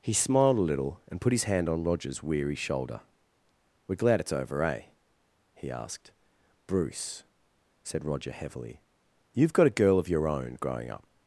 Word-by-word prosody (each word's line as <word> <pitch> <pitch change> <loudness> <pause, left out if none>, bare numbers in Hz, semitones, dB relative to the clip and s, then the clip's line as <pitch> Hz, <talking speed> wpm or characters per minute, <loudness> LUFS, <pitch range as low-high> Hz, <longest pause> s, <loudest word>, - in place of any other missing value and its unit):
He 110 - -3
smiled 135 +3 +6
a - - +3
little 70 -5 -1
and 90 - -10
put 125 - +3
his 120 -2 +3
hand 90 -5 0
on 80 0 -1
Roger's 85 -6 -3
weary 75 -1 -1
shoulder. 65 -2 -4 0.9
"We're 95 - -3
glad 115 +3 +4
it's - - -4
over 70 +1 -2
eh?" 80 -6 -2 0.7
he 70 - -11
asked. 60 -1 -9 0.5
"Bruce," - - -3 0.6
said - - -6
Roger 70 -3 -4
heavily, - - -11 0.5
"you've 155 +5 +4
got 175 -1 +7
a - - +7
girl 100 -6 +5
of 90 - 0
your 80 -3 +1
own 65 -4 -4
growing 60 -2 -5
up. - - -14
80 Hz, 170 wpm, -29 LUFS, 70-100 Hz, 0.9 s, got